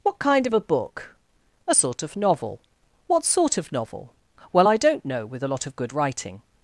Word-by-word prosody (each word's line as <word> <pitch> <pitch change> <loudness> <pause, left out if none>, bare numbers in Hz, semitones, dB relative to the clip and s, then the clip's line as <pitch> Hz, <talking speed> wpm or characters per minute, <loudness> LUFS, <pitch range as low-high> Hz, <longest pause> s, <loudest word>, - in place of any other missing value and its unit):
"What 410 -2 -1
kind 275 -2 +3
of 255 - -3
a 220 - +4
book?" 485 - -5 0.5
"A 330 - +3
sort 135 - +4
of 155 - -10
novel." 200 -4 -1 0.5
"What 335 -3 +1
sort 335 - +3
of 165 -5 -6
novel?" 120 0 -8 0.4
"Well, 180 +3 +6
I 215 +1 +5
don't 305 - +1
know 125 -5 -5
with 130 +5 -12
a - - -2
lot 135 -1 -4
of 140 -1 -13
good 125 -1 -7
writing." 135 -9 -4
180 Hz, 210 wpm, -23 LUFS, -, 0.5 s, Well